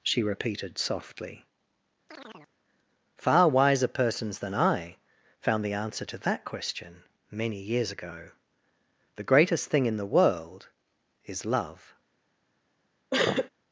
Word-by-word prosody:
she 120 - +2
repeated 105 +1 -4
softly. - - -5 1.7
"Far 175 0 +5
wiser 135 -2 +4
persons 115 -5 -2
than - - -6
I 85 +1 +1 0.4
found 110 -1 0
the 100 - -3
answer 105 +1 -5
to - - -9
that - - -2
question 85 +1 -8 0.3
many 110 -1 -4
years 115 +3 -2
ago. 85 -4 -11 0.8
The 105 - -9
greatest 155 - +4
thing 140 -5 +2
in 110 -2 -1
the 100 -1 -5
world 90 -1 +2 0.6
is - - -8
love." - - -4
110 Hz, 110 wpm, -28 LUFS, 100-125 Hz, 1.7 s, Far